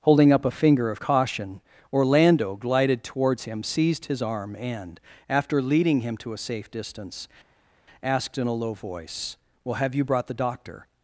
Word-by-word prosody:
Holding 150 -2 +8
up 135 0 +2
a 130 - +2
finger 140 -5 +4
of 105 - -6
caution, 115 -9 -1 0.3
Orlando 140 - +5
glided 130 +2 +1
towards 130 -3 -1
him, 110 -1 -8
seized 160 -1 0
his 135 -3 -4
arm, 105 -3 -5
and, 105 -7 -9 0.3
after 140 +1 +1
leading 150 0 +3
him 115 -1 -5
to 115 0 -10
a - - -9
safe 110 -1 -7
distance, 110 -4 -10 0.8
asked 130 +1 -2
in 125 -2 -1
a 120 - -1
low 115 -1 -4
voice 90 -4 -8 0.3
"Well, - - -4
have 135 -1 -2
you 140 0 +1
brought 130 -3 -1
the 130 - -7
doctor?" 125 0 -6
125 Hz, 175 wpm, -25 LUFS, 110-140 Hz, 0.8 s, Holding